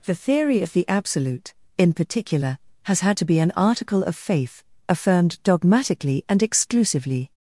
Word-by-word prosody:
The 185 -3 -2
theory 270 - +1
of 165 - -6
the 180 0 0
Absolute, 160 -10 -3 0.2
in 180 -3 +4
particular, 155 - -3 0.3
has 195 -3 0
had 200 +1 +1
to 180 - -1
be 170 -2 +2
an 165 +2 +2
article 210 -1 +1
of 170 - -4
faith, 150 - -4 0.3
affirmed 175 -1 +1
dogmatically 180 - +2
and 200 +1 +3
exclusively. 150 - +1
180 Hz, 155 wpm, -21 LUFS, 160-205 Hz, 0.3 s, in